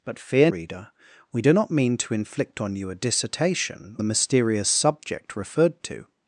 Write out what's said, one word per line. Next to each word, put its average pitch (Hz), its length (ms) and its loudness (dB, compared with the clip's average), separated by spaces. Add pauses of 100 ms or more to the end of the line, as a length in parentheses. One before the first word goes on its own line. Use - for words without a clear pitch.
But - 160 -12
fear 139 300 4
reader. 90 400 -8 (420)
We 117 100 -2
do 135 140 6
not 214 180 2
mean 123 260 2
to - 160 -4
inflict - 460 -4
on 101 160 -2
you 98 140 -6
a 95 60 -8
dissertation 120 1040 -4
the 107 60 -2
mysterious 110 640 2
subject - 680 -2
referred 160 480 0
to. - 220 -12 (220)